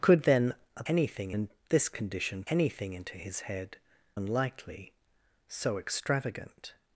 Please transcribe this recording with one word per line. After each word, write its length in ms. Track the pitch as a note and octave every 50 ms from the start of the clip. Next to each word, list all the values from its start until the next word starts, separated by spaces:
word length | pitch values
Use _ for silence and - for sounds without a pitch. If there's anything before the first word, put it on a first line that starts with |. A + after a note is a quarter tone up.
Could 220 | - - F3+ D#3+ -
then 320 | D#3 C3+ B2 A#2+ B2 - - - _ _
a 80 | - B2
anything 480 | - D#3+ F3 D3+ A2 - - G2+ F#2+ F#2+
in 160 | G#2 G#2+ G2+ _ _ _ _
this 200 | D#3+ D3+ - -
condition 540 | - - A2 F#2+ F#2 F#2 - - G2+ F#2+ F#2+
anything 480 | - D#3 F3 E3 C3 - - G#2 F#2+ F#2
into 240 | F2+ F2+ - - F#2
his 240 | E2 F#2 F2+ -
head 360 | - - G2+ F#2+ F#2+ F#2+ - - _ _ _ _ _ _ _
unlikely, 800 | G#2 G2 G2+ A2+ B2+ C3 B2+ - - - - - - F#2 - _ _ _ _ _ _ _ _ _ _ _
so 300 | _ - - - C3+ G#2
extravagant? 960 | F#2+ - - - - - - C#3+ C3+ - B2 - - - - _ _ - - - _ _ _ _